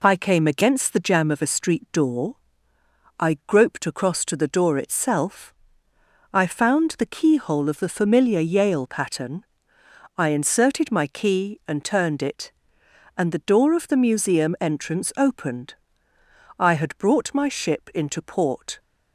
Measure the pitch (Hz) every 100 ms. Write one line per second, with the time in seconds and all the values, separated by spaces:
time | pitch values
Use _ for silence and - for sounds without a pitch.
0 | 202 190 - 175 156 - 220 262 - -
1 | 175 175 156 151 147 - - 165 - 175
2 | 135 120 165 - _ _ _ _ _ _
3 | _ - 160 156 - 202 247 - 170 -
4 | 190 165 - 143 147 180 175 139 - -
5 | - 185 175 - - _ _ _ _ _
6 | _ _ _ 196 185 - 233 285 320 -
7 | 226 - 320 302 - 147 147 147 180 -
8 | 208 240 254 185 165 196 202 160 127 -
9 | 135 - 123 165 _ _ _ _ _ -
10 | - - 160 147 147 - 254 - 311 196
11 | 147 - 208 190 202 214 - 147 - 202
12 | 170 147 139 - - _ _ _ _ _
13 | _ - 175 156 - 202 285 339 - 269
14 | 240 220 - 170 156 185 170 151 - 165
15 | - - 277 - 147 123 - - _ _
16 | _ _ _ _ - - 180 160 156 -
17 | 196 277 - 277 285 - - 151 - -
18 | 147 - - - 151 - - - _ _
19 | _